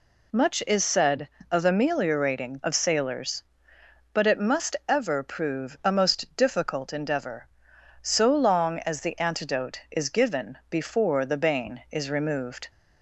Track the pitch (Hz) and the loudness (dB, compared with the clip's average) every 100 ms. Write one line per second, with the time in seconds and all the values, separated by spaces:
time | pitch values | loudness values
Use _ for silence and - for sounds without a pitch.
0 | _ _ _ 214 320 - - 208 - 190 | _ _ _ 2 2 0 0 0 2 4
1 | 147 143 147 _ - 175 180 190 285 339 | 4 2 -6 _ -2 2 4 4 2 2
2 | 170 151 139 131 123 135 170 - - 156 | 0 2 0 -2 -6 -6 -4 0 0 0
3 | 131 123 131 - _ _ _ - - _ | -2 -6 -8 -10 _ _ _ -20 -20 _
4 | _ 214 214 - 208 311 - - - 285 | _ 0 2 2 2 0 -2 -6 0 0
5 | 208 143 135 - 156 135 131 - 196 196 | 0 -4 -4 -4 -4 -4 -8 -2 0 2
6 | 185 - - - 262 190 160 143 131 151 | 2 0 -6 0 2 2 -2 -4 -6 -6
7 | 147 143 131 117 - _ _ - - - | -2 -2 -4 -12 -16 _ _ -20 -20 -12
8 | - - 226 294 240 180 165 165 - 151 | -4 2 4 6 4 4 2 -2 -6 -4
9 | 175 - 170 160 147 135 127 - - 160 | -4 -2 -2 -2 -4 -2 -4 -10 -6 -4
10 | 147 214 247 156 - - _ 160 - 226 | -2 2 2 0 -6 -14 _ -4 -2 0
11 | 202 139 131 143 160 139 113 120 - 156 | 2 2 0 2 2 0 -4 -12 -8 -6
12 | 139 143 151 143 123 - - _ _ _ | -2 -2 -2 -2 -6 -10 -16 _ _ _